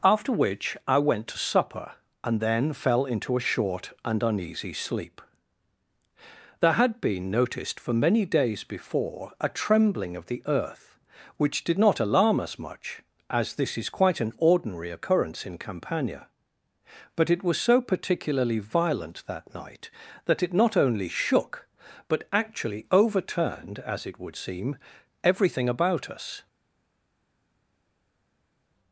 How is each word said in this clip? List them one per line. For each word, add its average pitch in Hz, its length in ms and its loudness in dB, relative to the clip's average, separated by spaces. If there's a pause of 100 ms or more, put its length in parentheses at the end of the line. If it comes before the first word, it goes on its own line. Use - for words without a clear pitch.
After 208 280 4
which 117 440 0 (120)
I 135 100 4
went 131 300 2
to - 100 -10
supper, - 560 -2 (300)
and 117 160 2
then 113 340 2
fell 127 320 2
into 127 320 -2
a 123 80 -2
short 95 480 -2 (100)
and 110 200 0
uneasy 92 500 -2
sleep. - 480 -6 (1400)
There 165 140 4
had 226 280 2
been 95 300 -2
noticed 117 480 -2
for - 140 -4
many 180 320 4
days 127 380 0
before 98 760 -6
a 151 100 0
trembling 175 680 2
of 85 100 -8
the 123 220 -4
earth, - 500 -2 (400)
which - 260 0
did 165 140 0
not 202 220 4
alarm 147 400 4
us - 180 -6
much, - 440 -12 (280)
as 120 260 -2
this - 220 -2
is 110 120 -6
quite 185 300 2
an 113 180 -2
ordinary 104 520 2
occurrence 87 560 -2
in 90 140 -8
Campania; 101 680 -6 (880)
but 160 140 2
it 170 140 2
was 170 180 0
so 240 180 6
particularly 139 800 0
violent 107 680 -2
that - 260 -10
night - 380 -14 (340)
that - 160 2
it 175 100 -2
not 220 240 4
only 117 340 2
shook - 580 -2 (400)
but 160 260 -2
actually 131 560 -4
overturned, 180 880 0
as - 300 -6
it 92 100 -10
would 87 180 -10
seem, 101 440 -6 (440)
everything 175 460 2
about 165 400 0
us. - 320 -12 (2500)